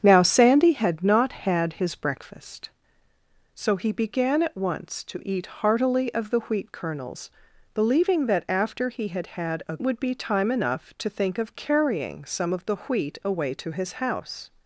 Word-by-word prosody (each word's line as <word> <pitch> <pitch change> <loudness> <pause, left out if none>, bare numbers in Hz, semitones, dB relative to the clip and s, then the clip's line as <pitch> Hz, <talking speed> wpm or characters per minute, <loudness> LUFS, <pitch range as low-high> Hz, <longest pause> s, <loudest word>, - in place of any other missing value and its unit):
Now, 190 -3 +10
Sandy 255 - +8
had 180 - -1
not 220 +6 +5
had 170 -4 -1
his 180 0 -2
breakfast. - - -7 0.8
So 210 -3 0
he 215 +4 -1
began 255 +7 +1
at 330 -8 -1
once 185 -2 -4
to - - -9
eat 190 -2 -3
heartily 250 +3 +1
of 225 -2 -3
the 235 - +3
wheat 220 -3 -4
kernels, 150 -7 -8 0.4
believing 300 - +3
that 195 -8 +1
after 220 +6 0
he 230 -4 -5
had 180 -2 -6
had 165 -2 -5
a 160 - -6
would 260 -2 -1
be 255 -1 -1
time 205 -3 0
enough 245 -5 -2
to 215 - -3
think 195 -1 -2
of 225 -1 -4
carrying 295 - 0
some 175 +4 -2
of 180 0 -6
the 210 - -1
wheat 210 - -3
away 165 -10 -2
to 165 - -8
his 185 +2 -5
house. 255 -1 -5
210 Hz, 170 wpm, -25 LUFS, 180-250 Hz, 0.8 s, Now